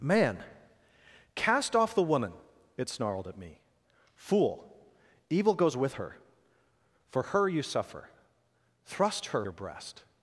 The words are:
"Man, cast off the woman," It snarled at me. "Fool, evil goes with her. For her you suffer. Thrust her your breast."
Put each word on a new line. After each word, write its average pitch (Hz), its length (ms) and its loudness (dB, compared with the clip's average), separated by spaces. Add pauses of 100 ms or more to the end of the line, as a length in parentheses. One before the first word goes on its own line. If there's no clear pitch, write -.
"Man, 151 420 2 (920)
cast 254 400 0
off 226 200 4
the 190 80 4
woman," 131 300 2 (420)
It 127 140 -6
snarled 95 380 -4
at 90 100 -14
me. 87 240 -16 (540)
"Fool, - 760 0 (380)
evil 202 240 4
goes 160 240 2
with 135 160 0
her. - 240 -8 (920)
For 127 140 0
her 202 240 2
you 165 140 0
suffer. - 480 -6 (760)
Thrust - 420 -2
her 110 180 -2
your 98 80 -6
breast." - 520 -14 (200)